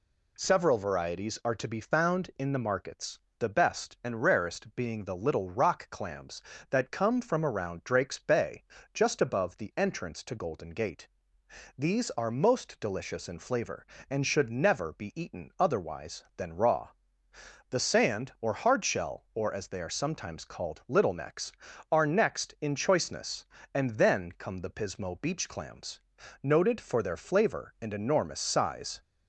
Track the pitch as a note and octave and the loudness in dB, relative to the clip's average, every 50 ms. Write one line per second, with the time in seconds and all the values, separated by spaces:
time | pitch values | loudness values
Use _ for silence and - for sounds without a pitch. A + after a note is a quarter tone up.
0 | _ _ _ _ _ _ _ - - - F#3+ F#3+ F3 D#3+ B2+ G#2+ F#2+ G2+ F#2+ F2+ | _ _ _ _ _ _ _ -8 2 4 4 6 6 4 4 4 4 2 2 2
1 | F2 F2 F2 F2 G2+ G#2+ - - _ A#2+ A#2 - - A2+ A2+ A2 - _ - D#3 | 2 0 -2 -4 -4 -6 -6 -4 _ -4 -2 -2 -4 -6 -6 -6 -2 _ 2 2
2 | E3 F3 F3+ F#3 F3 - _ - C#3 C#3 C#3 C3 A#2 G#2+ G2 F2+ _ - - _ | 4 2 2 0 -2 -6 _ -4 -2 0 0 0 0 0 -2 -2 _ -10 -12 _
3 | - - - - _ _ _ _ B2 G#2+ G2+ F3 F3 B2 - - - - - _ | -12 -12 -12 -16 _ _ _ _ -4 0 4 4 4 4 2 -2 -14 -14 -16 _
4 | - B2 A#2 A2 B2+ F3+ E3 G2+ F2 F2 - - - G#2+ _ - B2 A#2 A2+ G#2+ | -8 -6 -4 2 4 4 4 4 2 0 -4 -8 -14 -10 _ -4 -4 -2 -4 -4
5 | G2 G2 F#2+ F2 G#2 C#3+ C#3 A2+ F#2+ F#2 F2+ A2 D3 F3 E3 - - _ - - | -4 -6 -6 0 0 0 2 2 -2 -2 0 2 2 2 2 -2 -8 _ -10 -8
6 | G#2+ F2 D2+ C#2 C#2 C2 - - _ - - - - _ - C3 B2+ - - - | -8 -8 -8 -10 -12 -14 -16 -18 _ -18 -20 -20 -6 _ 0 0 0 0 -2 0
7 | F#3+ A3 B3 B3 A3+ - - D#3 D#3+ D3 A2 G2 F2 F2 F2 E2+ _ - B2+ B2+ | 2 2 2 0 0 0 -2 0 0 0 0 -2 -4 -4 -6 -10 _ 4 4 4
8 | C#3+ - - - _ - D3+ E3+ G2+ C2 - - _ _ - - - _ _ - | 4 2 -6 -8 _ 2 4 4 4 0 -4 -12 _ _ -20 -20 -20 _ _ 2
9 | G#3 - - - F3+ B2+ A2+ G2+ F#2 F2 - - G#2+ - _ - G3 G3 - - | 2 2 4 0 0 2 2 0 0 0 -4 -8 -10 -6 _ 0 0 0 0 -4
10 | - E2+ D2+ - - - B2+ G#2+ - E2 D#2+ - E2+ E2+ E2 A2 A2+ G2 D#2+ - | -8 -8 -8 -10 -8 -8 -8 -6 -6 -8 -8 -8 -12 -10 -2 -2 -2 -2 -2 -8
11 | - _ _ _ _ _ _ _ _ _ - - - - _ - C3+ E3 G3 A#3+ | -18 _ _ _ _ _ _ _ _ _ -20 -20 -20 -18 _ -2 0 0 2 0
12 | A#3 - - - A#2 A2+ A#2 C3 E3+ A3+ B3+ - - - - _ - G#2+ F#2+ F2+ | -2 -2 -4 -2 -2 -2 0 4 6 6 6 4 -2 -14 -12 _ -4 -2 -2 -2
13 | - - F2 E2+ - - F2 E2+ - - B2+ A#2+ A2 - C2+ - - _ - - | -4 -4 -8 -8 -8 -10 -12 -12 -4 -2 -2 -2 -2 -4 -8 -12 -12 _ -20 -20
14 | - _ C3+ C#3 C#3 - - D#3 C3+ A2+ A2+ B2 D#3+ G3+ F#3+ A#2+ F2 D#2+ - - | -10 _ -2 0 0 2 2 2 2 2 0 2 4 4 4 2 -2 -8 -6 -8
15 | G#2 G2+ _ E3 E3+ - - F2+ D#2 B1+ _ - F3+ F#3+ C3+ G2+ E2+ D#2 D2+ C#2 | -10 -8 _ -8 -10 -8 -10 -12 -12 -14 _ 0 2 2 2 0 -2 -6 -10 -10
16 | D2 E2 - - - _ _ - F#2 E2+ E2 E2+ A2 A#2+ G2 B1 A1 - _ _ | -10 -12 -14 -14 -16 _ _ -8 -8 -8 0 2 4 4 4 2 -2 -10 _ _
17 | _ _ _ _ _ _ _ - - - - - _ _ - B2+ - - - A3 | _ _ _ _ _ _ _ -20 -20 -20 -20 -20 _ _ -2 -2 0 4 4 4
18 | B3 D3 G#2+ G#2 - - - _ - A2+ G2+ - - A#3 C4+ A3 - - - G2+ | 4 4 2 0 -4 -8 -8 _ -2 -2 -2 2 4 4 4 4 2 -2 -2 -2
19 | E2+ D2 B1+ - _ _ _ A2+ G#2+ G2+ - G2 F#2+ - G2+ F2+ E2+ D#2+ - - | -2 -4 -6 -10 _ _ _ -2 -2 -2 -2 -4 -6 -6 -6 -6 -6 -4 -4 -2
20 | C#3 D3+ D#3+ - - F2 E2 D#2+ - _ - - F#2 D#2+ D2+ - - - B2+ - | -2 -2 -4 -4 -8 -10 -8 -10 -12 _ -8 -6 -6 -6 -6 -10 -10 2 4 4
21 | - A2+ F2+ E2 C2+ - _ - - - - _ - - - - - _ E3 D#3 | 4 4 0 -2 -8 -10 _ -12 -12 -12 -12 _ -20 -20 -20 -20 -2 _ 4 4
22 | D#3 D3 D#3 G#3 G3+ C#3+ - - - - - _ - D3 C#3+ C3+ - - F#3+ F3 | 4 4 4 4 4 2 0 -4 -10 -10 -8 _ -4 -4 -2 0 2 4 4 4
23 | - - F#2 B1+ - - - - - _ - - - _ - C#3+ C3+ B2 A2 A2+ | 2 -2 -6 -10 -8 -10 -10 -10 -12 _ -20 -20 -20 _ -4 -2 -2 -2 2 4
24 | F3 G#3+ D3 G2+ F2 F2 - _ - - F#2+ F#2 F2 F2 - - A2 G2 - - | 4 4 4 2 -2 -8 -12 _ -8 -8 -6 -6 -8 -8 -4 -4 -6 -4 -4 -6
25 | G2 F#2 F2+ - - D#3+ F#3 - - - - - D#2 B1+ A1+ - - - - - | -6 -6 -6 -4 -4 -4 -2 -4 -6 -6 -6 -8 -8 -8 -12 -12 -14 -14 -14 -14
26 | _ _ _ _ - - - - - C#3 D3 D#3+ F3+ A3+ B3 G#3+ - - - A#2 | _ _ _ _ -20 -20 -18 -6 0 4 4 6 6 4 2 0 -4 0 0 0
27 | G2+ F#2+ E2 - - - F3 G3 A3+ - - C#2+ - - _ _ A2+ A2 G#2 G#2 | 0 0 -4 -6 -4 2 2 4 4 4 0 -4 -10 -12 _ _ -8 -6 -4 -4
28 | G#2 A#2+ D3+ C3+ G2 D#2 C#2+ - - - - D#3 A2+ E2 C2 - - - - - | 0 2 2 2 2 0 -6 -6 -4 0 2 2 2 2 -2 -6 -10 -10 -12 -12
29 | _ _ _ _ _ | _ _ _ _ _